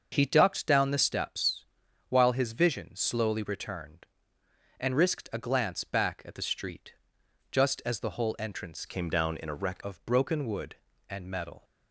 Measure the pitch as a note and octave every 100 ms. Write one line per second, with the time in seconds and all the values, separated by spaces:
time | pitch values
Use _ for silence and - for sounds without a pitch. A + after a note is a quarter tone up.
0 | _ - C#3 D3+ F#3+ - - C#3+ C#3 C#3
1 | - G#2+ E2 - - - _ _ _ _
2 | _ B2+ B2 A#2+ A#2 A#2 E3+ A2 E2 -
3 | - A#2+ A2 A2 G#2 G2 - F2 D2+ D#2+
4 | - _ _ _ _ _ _ _ C3 B2+
5 | F3+ - - A2+ B2 B2+ G#2 E2+ - A#2
6 | G2 - - - F2 - F#2+ E2+ - _
7 | _ _ _ _ _ C3+ C#3 - A#2+ A#2
8 | A2 - A2+ A2 G#2+ - F2 D#2+ - -
9 | F2 E2+ E2 E2 D2+ D2 F#2 F#2 G2+ G2
10 | - B2 C3+ D#3 B2+ G2 D2+ - _ _
11 | _ G2 F#2 F#2 E2 - _ _ _